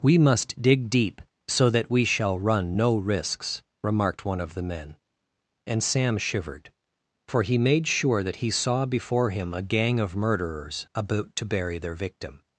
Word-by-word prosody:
'We 145 +6 +7
must 135 -9 +4
dig 130 -2 +4
deep, 115 -6 +1 0.3
so 125 -2 +5
that 115 0 +1
we 125 -1 +4
shall 100 -4 +1
run 95 -3 0
no 115 +2 +3
risks,' 100 -4 -2 0.2
remarked 105 -3 0
one 95 -3 -3
of 85 -2 -7
the 90 - -6
men, 80 -4 -8 0.7
and 110 -1 -1
Sam 125 -5 +2
shivered, - - -5 0.6
for - - +2
he 125 0 +1
made 145 +7 +3
sure 120 -10 +2
that 95 - -5
he 115 - -2
saw 125 +4 +1
before 125 -1 0
him 90 -2 -5
a 90 - -5
gang 115 +4 +1
of 100 -3 -3
murderers 80 -9 -3
about 105 -1 -3
to 115 - -2
bury 90 -5 -3
their 85 0 -7
victim. 80 -6 -10
105 Hz, 175 wpm, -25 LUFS, 90-120 Hz, 0.7 s, We